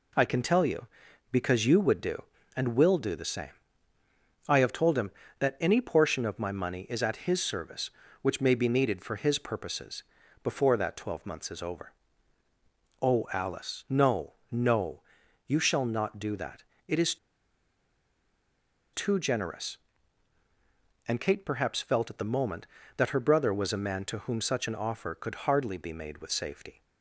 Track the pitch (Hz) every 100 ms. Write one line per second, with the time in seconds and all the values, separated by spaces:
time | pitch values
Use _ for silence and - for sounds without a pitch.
0 | _ - 123 123 - 180 151 82 - -
1 | - - _ 127 - 120 113 185 170 110
2 | 90 76 - _ _ - 127 117 170 180
3 | 117 80 85 - 71 - _ _ _ _
4 | _ _ _ _ - 143 127 - 165 135
5 | 101 - - _ 135 - 165 233 247 160
6 | 156 - 113 98 101 101 90 90 - 117
7 | 113 - - 180 - 95 80 - - _
8 | - - 135 - 131 120 120 123 131 95
9 | - 107 147 143 - 107 85 - - -
10 | _ _ _ _ 123 - 139 117 87 -
11 | - 85 98 80 - 87 85 87 - _
12 | _ _ _ _ _ _ _ _ _ _
13 | 131 123 110 95 92 85 - - - 135
14 | 135 98 71 _ _ 120 120 113 87 65
15 | _ _ _ _ - 147 - 151 123 110
16 | 107 104 107 101 73 - _ _ - 160
17 | 165 - _ _ _ _ _ _ _ _
18 | _ _ _ _ _ _ _ _ _ -
19 | - 196 - 117 87 - - - _ _
20 | _ _ _ _ _ _ _ _ _ _
21 | - 120 - 196 - 127 127 - - 117
22 | 117 - 104 127 123 90 - - - -
23 | 131 135 123 156 131 98 98 101 101 95
24 | 95 107 - 117 - 127 - 110 110 113
25 | 87 82 - - - 139 127 90 82 80
26 | 78 73 - - 76 69 - _ _ _